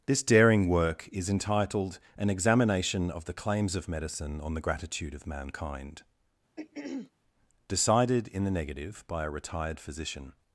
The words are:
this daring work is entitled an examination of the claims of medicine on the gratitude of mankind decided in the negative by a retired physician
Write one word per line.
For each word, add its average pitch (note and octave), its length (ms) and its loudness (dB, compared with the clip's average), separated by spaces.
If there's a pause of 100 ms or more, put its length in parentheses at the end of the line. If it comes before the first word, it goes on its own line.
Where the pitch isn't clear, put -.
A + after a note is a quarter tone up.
this C3+ 160 2
daring A2 440 8
work E2+ 440 2
is F#2 180 -4
entitled G2+ 680 0 (180)
an G#2 140 0
examination G2 800 2
of E2 140 -10
the E2+ 100 -8
claims G#2 400 -2
of F2+ 120 -4
medicine D2+ 540 -6
on D#2 140 -4
the D#2+ 60 -4
gratitude D#2+ 520 -4
of D2 140 -12
mankind C#2+ 760 -10 (1700)
decided A#2 600 2
in F#2+ 180 -4
the G2 60 0
negative D#2 560 -6
by E2 160 -4
a D2+ 60 -4
retired D#2+ 500 -6
physician C#2+ 540 -10 (220)